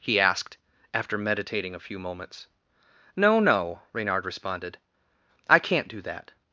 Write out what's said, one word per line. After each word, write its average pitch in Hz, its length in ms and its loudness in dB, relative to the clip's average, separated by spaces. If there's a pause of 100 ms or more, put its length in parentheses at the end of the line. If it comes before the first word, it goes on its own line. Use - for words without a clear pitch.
he 107 180 2
asked, - 380 2 (360)
after 110 240 -2
meditating 104 560 -4
a 90 60 -12
few - 180 -12
moments. 90 500 -10 (680)
"No, 214 240 4
no," 98 420 2 (120)
Reynard 98 320 -2
responded. 90 520 -8 (720)
"I 165 100 8
can't 165 300 -2
do 107 120 -12
that." 85 300 -12 (220)